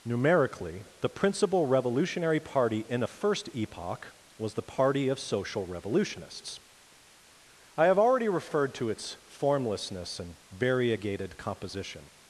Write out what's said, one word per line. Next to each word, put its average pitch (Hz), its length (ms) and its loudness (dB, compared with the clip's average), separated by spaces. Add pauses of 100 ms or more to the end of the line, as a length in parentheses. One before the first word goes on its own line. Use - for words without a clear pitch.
Numerically, 120 800 2 (180)
the 127 80 0
principal 190 580 2
revolutionary 143 720 2
party 117 500 0
in 123 140 0
a 110 60 0
first - 460 -2
epoch 104 600 -8 (240)
was 110 160 -4
the - 100 -4
party 135 460 2
of 135 100 -2
Social 101 480 -4
Revolutionists. 92 920 -4 (1160)
I 160 120 6
have 185 100 6
already 233 320 4
referred 147 460 0
to 117 140 -2
its - 360 -8
formlessness 110 920 -2
and 87 160 -10 (160)
variegated 107 840 0
composition. 92 720 -8 (220)